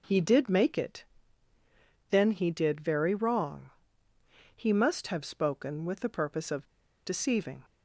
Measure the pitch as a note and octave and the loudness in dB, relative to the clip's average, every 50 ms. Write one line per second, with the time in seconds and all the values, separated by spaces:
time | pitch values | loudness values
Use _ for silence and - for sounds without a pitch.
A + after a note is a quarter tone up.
0 | _ - G3 F#3+ E3 - A3+ C#4 C4 G#3+ F3+ F#3 A#3 D#4 - E3+ C3 - _ - | _ 2 0 2 4 6 4 4 4 4 2 4 4 2 0 -4 -6 -6 _ -18
1 | - _ _ - _ _ _ _ _ _ _ _ _ _ _ _ _ _ _ _ | -20 _ _ -20 _ _ _ _ _ _ _ _ _ _ _ _ _ _ _ _
2 | _ _ - G3 G3+ A3 G#3+ - F#3 F3 E3 - E3 D3+ D3 D3+ D3+ E3 D#3 D3 | _ _ 4 4 4 4 2 2 0 -2 0 2 0 0 0 0 -2 -2 0 0
3 | D#3 F3 G#3 G3 A3+ A3+ A#3+ A3+ E3 C#3+ D3 C#3 C3+ C3 _ _ _ _ _ _ | 0 0 0 0 0 0 0 0 -2 -4 -8 -14 -18 -20 _ _ _ _ _ _
4 | _ _ _ _ _ _ _ - - _ _ - - A3 G#3 G3+ A3+ D4+ - - | _ _ _ _ _ _ _ -20 -20 _ _ -6 -2 0 2 4 2 2 0 -4
5 | - - G3 D#3 C#3+ - - _ D#3+ D3 C#3 _ - C#3 D3 D3+ E3 F3 F#3+ - | -8 -6 -6 -6 -6 -10 -6 _ -2 -2 -2 _ -8 -8 -8 -6 -6 -6 -6 -4
6 | - A3+ - - D3+ C#3+ - D#3+ D#3+ - D3+ C#3 - _ _ _ _ _ _ _ | -6 -6 -2 -4 -4 -4 -4 -8 -6 -4 -6 -8 -8 _ _ _ _ _ _ _
7 | _ - F3+ - - C#4 A#3+ G#3+ - - C3 C3 - _ _ _ | _ -6 -6 -4 -2 0 -2 -2 -2 -6 -14 -16 -18 _ _ _